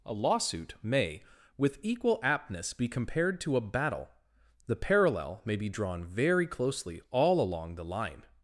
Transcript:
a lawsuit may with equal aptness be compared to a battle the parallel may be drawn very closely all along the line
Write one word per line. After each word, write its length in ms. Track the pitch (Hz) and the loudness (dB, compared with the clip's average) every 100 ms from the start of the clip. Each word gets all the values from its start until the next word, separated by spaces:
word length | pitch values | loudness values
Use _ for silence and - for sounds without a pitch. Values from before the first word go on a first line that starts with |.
a 80 | - | -6
lawsuit 600 | 104 127 226 - 82 80 - | 0 2 2 0 -4 -8 -8
may 400 | 107 135 87 76 - - - - | 0 2 2 -4 -16 -20 -20 0
with 220 | 139 - | 0 0
equal 380 | 214 240 240 220 | -4 0 2 2
aptness 500 | 131 147 - 87 - | 2 0 -2 -8 -6
be 140 | - 120 | -2 -2
compared 520 | 127 113 160 175 180 | 0 -2 0 0 0
to 140 | 160 | 0
a 60 | 131 | 0
battle 480 | 107 123 139 78 67 - _ _ - _ - | 0 -2 -2 -4 -10 -18 _ _ -20 _ -4
the 40 | |
parallel 680 | 113 - 202 185 92 71 98 | -2 4 6 6 2 -4 -6
may 120 | 110 | -4
be 120 | 107 107 | -2 -2
drawn 380 | 98 98 87 | -4 -4 -4
very 420 | 85 92 151 180 170 | -6 0 2 4 2
closely 540 | - 131 135 90 82 _ | 0 -2 -2 -8 -12 _
all 320 | 123 165 180 | 2 4 4
along 320 | 101 85 82 | 2 -2 -6
the 100 | 85 | -8
line 420 | 82 98 101 73 - _ | -6 -4 -4 -8 -20 _